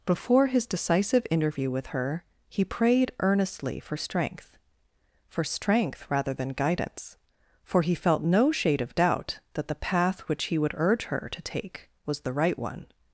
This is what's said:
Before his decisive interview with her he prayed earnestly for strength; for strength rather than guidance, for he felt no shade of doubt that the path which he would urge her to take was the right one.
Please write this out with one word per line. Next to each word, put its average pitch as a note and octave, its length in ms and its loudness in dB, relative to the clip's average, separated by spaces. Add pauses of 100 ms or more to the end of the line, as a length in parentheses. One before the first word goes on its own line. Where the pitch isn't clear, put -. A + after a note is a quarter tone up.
Before B3 420 4
his B3+ 180 2
decisive G3 640 2
interview D3+ 400 0
with C3 180 -4
her C#3 360 -4 (260)
he G3 160 0
prayed B3 540 2
earnestly F#3+ 600 0
for - 160 -6
strength; - 640 -6 (680)
for - 160 -4
strength G3+ 680 -2
rather C#3 240 -2
than C3 160 -4
guidance, - 680 -4 (460)
for F3+ 200 2
he F3 100 2
felt D#3+ 300 2
no G3+ 280 4
shade D#3 300 0
of A#2+ 160 -6
doubt - 440 0 (140)
that - 140 -6
the D3+ 80 -6
path F3+ 460 0
which - 240 -4
he E3 120 -2
would D3+ 180 0
urge G3 300 0
her - 240 -4
to - 120 -10
take - 480 -8 (160)
was D3 160 -4
the B2+ 100 -4
right D#3 260 0
one. - 280 -8 (280)